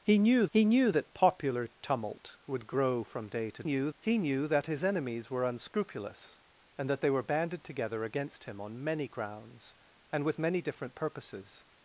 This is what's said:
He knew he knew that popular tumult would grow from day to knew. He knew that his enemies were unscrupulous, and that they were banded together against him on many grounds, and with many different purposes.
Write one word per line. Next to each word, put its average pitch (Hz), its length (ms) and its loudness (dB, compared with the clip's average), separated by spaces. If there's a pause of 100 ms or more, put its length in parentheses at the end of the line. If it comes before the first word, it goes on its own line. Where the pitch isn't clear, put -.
He 214 140 6
knew 220 320 6
he 220 140 6
knew 233 280 6
that 151 220 0
popular 123 560 2 (120)
tumult 110 540 -4 (100)
would 123 220 -4
grow 127 360 2
from 110 260 -8
day 113 200 -2
to - 140 -12
knew. 143 380 0
He 226 180 2
knew 143 300 0
that 143 180 2
his 151 160 -4
enemies 135 480 -2
were 127 140 0
unscrupulous, 120 960 -6 (380)
and 135 120 -2
that 139 120 0
they 147 80 4
were 135 120 2
banded 160 400 -2
together 113 400 -4
against 139 420 -4
him 101 160 -10
on 107 220 -10
many 151 240 -2
grounds, 113 680 -10 (380)
and 147 120 -2
with 151 140 0
many 170 220 0
different 139 340 -6
purposes. - 720 -8 (180)